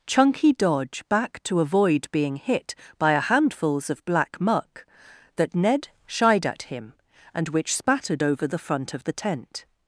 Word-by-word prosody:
Chunky 275 +3 +5
dodge 155 - -1
back 215 +4 -1
to 185 -5 0
avoid 165 -2 +2
being 145 -4 -1
hit 245 - -3 0.2
by 155 -1 +4
a 145 - +3
handfuls 165 - +1
of 150 - -5
black 170 -1 -1
muck 220 +4 -1 0.5
that 165 +1 -1
Ned 230 - +1 0.2
shied 225 -4 +3
at - - -4
him, 120 -3 -12 0.4
and 165 -1 -3
which 160 0 0
spattered 255 - 0
over 145 0 0
the 175 +3 -5
front 140 -4 -5
of 140 -3 -9
the 160 - -4
tent. 190 - -6
165 Hz, 165 wpm, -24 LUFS, 145-220 Hz, 0.5 s, Chunky